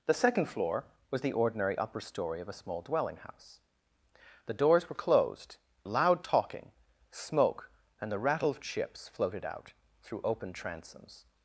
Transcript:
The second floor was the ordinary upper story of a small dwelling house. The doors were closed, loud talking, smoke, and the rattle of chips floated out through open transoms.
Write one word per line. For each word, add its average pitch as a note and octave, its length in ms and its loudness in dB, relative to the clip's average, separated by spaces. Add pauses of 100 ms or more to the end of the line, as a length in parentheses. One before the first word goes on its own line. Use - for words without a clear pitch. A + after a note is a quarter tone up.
The D#3 60 4
second A#3 320 4
floor F#2 400 -2 (260)
was B2+ 100 -2
the C3+ 120 -2
ordinary G#2+ 440 2
upper A2 240 -4
story E2+ 400 -6
of F2+ 80 -10
a G2 40 -10
small F2 280 -8
dwelling B2 360 -4
house. - 420 -20 (880)
The A2+ 60 -6
doors D#3 360 4
were D3 60 -10
closed, E2+ 640 2 (280)
loud D#3+ 380 2
talking, - 480 0 (400)
smoke, - 580 0 (320)
and A2 100 -4
the G2+ 60 -2
rattle C#3+ 320 0
of C3 100 -6
chips - 480 -6
floated F#2 380 -2
out - 280 -10 (280)
through - 220 -8
open G#2 280 -2
transoms. - 760 -12 (180)